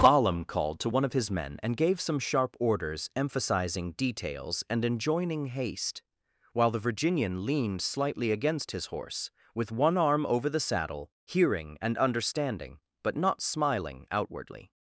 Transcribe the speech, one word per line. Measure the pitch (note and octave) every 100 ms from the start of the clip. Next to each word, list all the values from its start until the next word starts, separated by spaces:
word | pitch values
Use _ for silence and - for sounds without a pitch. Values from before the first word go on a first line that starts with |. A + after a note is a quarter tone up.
Balaam | C3+ C#3+ G#2+ F2
called | E2+ F2+ D2+ D#2
to | A#2+
one | A#2+
of | C3+
his | C3 G2+
men | F#2 C#2 C#2+
and | A2+ A#2+
gave | E3 F#3+
some | - D3
sharp | - C#3 B2+ -
orders, | A#2 G2+ D#2+ D#2 - B2+
emphasizing | C#3 C3+ - G2 F2+ F#2 F2
details, | E2 C3 A2+ D#2+ C#2 C#2+ - -
and | A#2 A#2
enjoining | A#2 B2+ E3 F3 D#3 C#3
haste, | B2+ A#2+ F2+ - - _ _ _ _ _
while | A#2 A#2
the | A2 A#2
Virginian | G#2+ D#3 F3 G2 F#2
leaned | G#2+ D3 A2+ F#2
slightly | - - C#3+ C#3 A#2
against | G#2 C#3+ D#3+ -
his | F#2+ -
horse, | D#2 A1+ - - _ _
with | A2+ A2
one | A2+ D3+ F3+
arm | D#3 D3+ D3+
over | B2 C#3
the | D3+
saddle, | - G2 D#2+ D2+ C#2+ _ -
hearing | F3+ E3 F2+ D#2 D2+
and | A#2 A#2
understanding, | C3 A#2 A2+ D3+ C#3+ F#2+ C#2 C#2+ _ _
but | G#2+ C#3
not | F#3 -
smiling | - D#3 D3 A2+ D2+ C2 -
outwardly. | G#2 G2+ E2 - G#1 - _